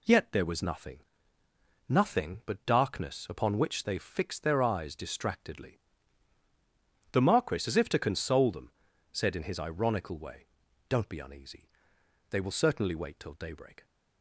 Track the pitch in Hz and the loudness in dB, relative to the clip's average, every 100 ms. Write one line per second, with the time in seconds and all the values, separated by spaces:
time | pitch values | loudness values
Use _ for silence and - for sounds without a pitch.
0 | - 226 - 104 85 85 92 78 - 69 | 6 6 6 2 2 0 -2 -4 -10 -16
1 | _ _ _ _ _ _ _ _ - 143 | _ _ _ _ _ _ _ _ 2 2
2 | 202 - 78 101 - 98 - 120 131 - | 4 0 -2 -10 -8 -6 2 4 4 -2
3 | 80 - - - 107 104 107 - - 92 | -8 -8 -12 -2 0 2 0 -2 -4 -6
4 | - - 185 - 151 143 123 95 78 - | -6 -6 -6 -2 0 2 2 0 -6 -8
5 | 90 - 107 92 - - 85 _ _ _ | -8 -4 -4 -4 -12 -12 -14 _ _ _
6 | _ _ _ _ _ _ _ _ _ _ | _ _ _ _ _ _ _ _ _ _
7 | _ 131 135 240 - 85 - 160 226 156 | _ 4 6 4 2 -4 0 0 2 0
8 | 107 92 - 131 127 80 64 _ _ _ | 0 -2 2 4 4 0 -14 _ _ _
9 | _ - 104 90 80 87 80 82 113 104 | _ -4 -2 -2 -6 -6 -6 -2 0 0
10 | - 82 76 64 _ _ _ _ _ 123 | -4 -10 -10 -14 _ _ _ _ _ -2
11 | 110 76 67 69 69 - _ _ _ _ | -2 -8 -12 -16 -18 -20 _ _ _ _
12 | _ _ _ 98 95 - 160 - 98 80 | _ _ _ -2 -2 2 2 2 -2 -2
13 | 73 - 78 76 82 78 - - _ _ | -6 -10 -14 -10 -12 -12 -16 -20 _ _
14 | _ _ | _ _